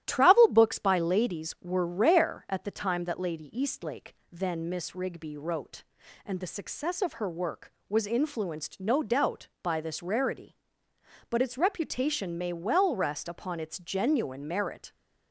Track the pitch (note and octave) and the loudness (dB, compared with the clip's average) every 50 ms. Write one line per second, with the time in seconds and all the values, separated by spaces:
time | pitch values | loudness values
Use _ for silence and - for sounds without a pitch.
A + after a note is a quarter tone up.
0 | _ - - - B3+ E4 G4+ A#4 A#4+ F#4 G#3 A3+ A3+ A3 - - - G3 F#3+ F3 | _ -4 2 6 8 8 10 10 10 8 10 6 6 6 4 -2 2 2 2 4
1 | E3+ E3 F3+ G3+ A#3+ A3+ F3+ D#3 D#3+ E3 - _ - F3 F3+ F#3 F3 E3+ F3 F3+ | 2 2 2 2 2 2 -2 -6 -8 -10 -12 _ -6 -4 -2 0 0 -2 0 2
2 | A3 D4+ F#4 E4 F3 G#2 D#2+ - - - F#3+ F#3 _ G#3 - - - G3+ F3 F3 | 4 6 6 6 4 2 -2 -10 -6 -6 -6 -6 _ -8 -10 -4 -2 -2 -2 -2
3 | F3 E3+ E3+ - F#3 F3+ E3 D#3 D#3 C#3 - A#3+ C#4 C4+ - - - D#3 B2+ G2+ | -2 -4 -4 -4 -4 -4 -4 -6 -10 -8 -4 -4 -4 -4 -4 -6 -8 -8 -8 -8
4 | _ - _ _ _ _ - E3+ F#3+ F#3 F3 E3 E3 E3+ F3+ F3+ - - - F#3 | _ -18 _ _ _ _ -8 -4 -4 -2 -2 -4 -4 -4 -4 -6 -6 -8 -8 -6
5 | F#3 F#3 E3+ E3 E3 D#3 D3+ D3 C#3+ E3+ E3+ D3+ B2 - - - - _ _ _ | -6 -6 -6 -8 -10 -10 -10 -6 -4 -4 -4 -4 -6 -10 -16 -20 -20 _ _ _
6 | - - - - - - F#3+ F3 F3+ - - G#3 - - - - - E4+ F4+ - | -20 -20 -20 -16 -8 -6 -6 -4 -6 -6 -8 -10 -10 -10 -10 -6 -4 -4 -2 -2
7 | F#4 D#4 - - A3+ F#3 E3 E3 F3+ D#3+ A2+ _ - - _ _ _ _ G3+ A3+ | -2 -4 -2 -4 -6 -4 -2 -2 -4 -4 -4 _ -16 -20 _ _ _ _ -2 -2
8 | G3+ G3+ A3+ A#3+ D4 D4+ - A#3 G3+ F3 D#3 D#3+ - - - - F#3 G3+ B3 D#4 | 0 0 0 0 0 0 -2 -4 -4 -2 -4 -6 -8 -12 -10 -6 -2 0 0 0
9 | C#4+ F#3+ B3 C4+ C#4+ E3 A2 - - _ _ _ - F3 E3 D#3+ D3+ D#3+ D#3 - | 2 0 0 2 2 0 -2 -6 -16 _ _ _ -4 -2 -2 -2 -2 -4 -8 -6
10 | E3+ F3 G3+ B3 C4+ A3+ D3+ B2 G#2+ - _ _ _ _ _ _ _ _ _ _ | -4 -2 -2 0 0 -2 -2 -6 -12 -20 _ _ _ _ _ _ _ _ _ _
11 | _ _ - - - _ - A#3 C4+ B3 - B3 D#4+ G#4 - - D#4+ - - - | _ _ -20 -20 -8 _ 0 0 0 0 0 0 0 0 2 -2 -6 -4 -2 -2
12 | B3+ D4+ D4 - G3+ F3 E3+ E3+ F3+ F3 F3 E3 E3 G#3 C#4 F4+ G4+ F#4 B3+ F#3 | 0 0 0 -2 -4 -4 -4 -4 -4 -4 -4 -4 -2 2 4 4 4 4 2 0
13 | F3 D3 D3 - - F3 F3 - - F#3 F3 D#3+ D#3+ D#3 - - F3 - - F#3+ | 0 -2 -2 -4 -8 -10 -10 -8 -6 -6 -4 -4 -6 -8 -8 -14 -10 -4 -2 0
14 | G#3 C4+ D#4 C4 F3+ C3 B2+ C3+ C#3+ D3+ E3+ G3+ G3+ D#3+ - - - - _ _ | 2 2 2 2 0 -2 -4 -8 -6 -4 -2 -2 -2 -2 -4 -8 -16 -20 _ _
15 | _ _ _ _ _ _ | _ _ _ _ _ _